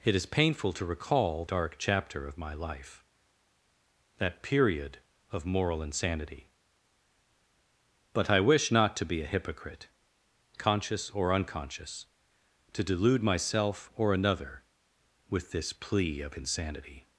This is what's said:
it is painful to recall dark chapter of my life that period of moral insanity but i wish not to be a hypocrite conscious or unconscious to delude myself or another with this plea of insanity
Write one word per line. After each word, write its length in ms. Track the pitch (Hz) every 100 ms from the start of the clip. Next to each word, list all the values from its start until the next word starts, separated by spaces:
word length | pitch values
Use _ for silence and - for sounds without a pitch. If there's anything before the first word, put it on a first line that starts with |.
it 120 | 117
is 100 | 95
painful 480 | - - 160 147 98
to 120 | 85
recall 600 | 87 82 - 143 95 78 85
dark 300 | 92 82 -
chapter 480 | - 98 - 73 69
of 120 | 71
my 160 | 78
life 500 | 76 82 71 71 - _ _ _ _ _ _ _ _ _ _ _ _
that 240 | 92 -
period 560 | - 139 123 76 69 - _ _ _
of 140 | 95 90
moral 360 | 92 90 80
insanity 680 | 76 - 92 80 73 69 - _ _ _ _ _ _ _ _ _ _ _ _ _ _ _ _
but 180 | 117 107
i 120 | 98
wish 280 | 104 151 -
not 260 | 117 104 -
to 80 | 82
be 160 | 82
a 40 | 76
hypocrite 640 | 95 - 76 73 - - _ _ _ _ _ _ -
conscious 520 | - 104 - 107 -
or 220 | 101 90
unconscious 760 | 95 90 80 73 - 82 - - _ _ _ _ _ _
to 100 | -
delude 400 | 92 90 110 131
myself 680 | 107 90 - 110 104 98 - -
or 180 | 107
another 500 | 95 101 85 69 - _ _ _ _ _ _ _
with 220 | 95 -
this 200 | 85 -
plea 480 | - - 101 87 71
of 160 | 73 76
insanity 720 | 69 - 80 73 - 69 _